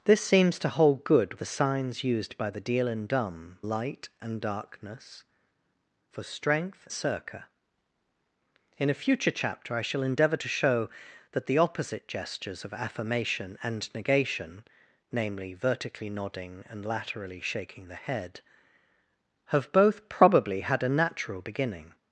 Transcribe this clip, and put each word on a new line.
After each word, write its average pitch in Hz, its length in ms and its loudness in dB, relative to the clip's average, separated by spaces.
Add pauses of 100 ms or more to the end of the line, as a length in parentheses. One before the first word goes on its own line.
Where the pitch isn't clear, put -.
This 208 160 6
seems 185 380 6
to 151 100 0
hold 143 340 4
good 117 360 4
the - 80 -6
signs 135 580 -2
used 117 340 -2
by 107 140 -2
the 104 80 -8
deal 123 260 0
and 110 220 -4
dumb 92 520 -4
light 110 480 -6 (100)
and 113 220 -8
darkness, - 840 -10 (840)
for - 120 -10
strength 156 680 -4
circa. - 540 -6 (1300)
In 143 120 2
a 139 100 -2
future 254 320 2
chapter - 440 -4
I 117 60 0
shall 135 220 -2
endeavour 151 320 4
to 151 140 -10
show 120 400 2 (420)
that - 140 -4
the 135 120 2
opposite 165 480 0
gestures - 600 -10
of 104 80 -10
affirmation 110 920 -4
and 113 320 -4
negation, 110 720 -2 (440)
namely, 101 440 -4
vertically 117 560 -4
nodding 98 580 -8
and 104 180 -10
laterally 101 540 -6
shaking 95 480 -8
the 87 80 -14
head, 101 460 -8 (1040)
have 143 240 0
both 208 380 4
probably 117 520 6
had 131 220 0
a 127 60 2
natural 139 520 0
beginning. 92 520 -6 (180)